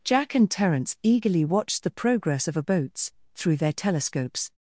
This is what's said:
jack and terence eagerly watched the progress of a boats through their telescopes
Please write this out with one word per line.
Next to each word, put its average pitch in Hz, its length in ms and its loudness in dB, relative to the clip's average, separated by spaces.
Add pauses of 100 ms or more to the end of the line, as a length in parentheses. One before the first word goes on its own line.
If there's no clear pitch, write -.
jack 269 300 0
and 226 160 6
terence 165 540 0
eagerly 214 420 2
watched 180 400 -2
the 170 60 -2
progress 180 580 -2
of 156 80 -4
a 156 60 -2
boats 151 520 -2 (220)
through 160 240 0
their 151 160 0
telescopes 147 800 -4 (240)